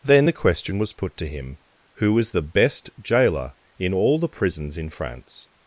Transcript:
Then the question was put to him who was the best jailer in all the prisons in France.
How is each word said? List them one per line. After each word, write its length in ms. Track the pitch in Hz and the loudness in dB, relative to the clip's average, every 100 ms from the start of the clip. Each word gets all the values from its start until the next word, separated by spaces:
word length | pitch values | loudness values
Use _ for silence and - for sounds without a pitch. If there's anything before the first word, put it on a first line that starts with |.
Then 260 | 139 143 | 6 6
the 80 | 147 | 6
question 440 | - 95 82 - 98 | 2 0 0 -4 -4
was 160 | 107 | -4
put 240 | - 92 - | -4 -8 -6
to 80 | |
him 320 | 78 71 65 71 _ _ _ | -8 -8 -10 -14 _ _ _
who 200 | - 107 | -2 2
was 160 | 113 113 | 2 0
the 140 | 90 | -2
best 480 | 76 101 127 - - - | 0 2 2 0 -16 -16
jailer 520 | - 120 123 76 65 _ _ - | 0 2 2 0 -6 _ _ -6
in 120 | 92 | -2
all 280 | 92 110 156 | 0 2 0
the 100 | 165 | -2
prisons 480 | - 95 78 73 82 | -2 -2 -2 -8 -8
in 120 | 78 | -10
France. 580 | - 69 60 - - - _ | -8 -10 -10 -16 -18 -18 _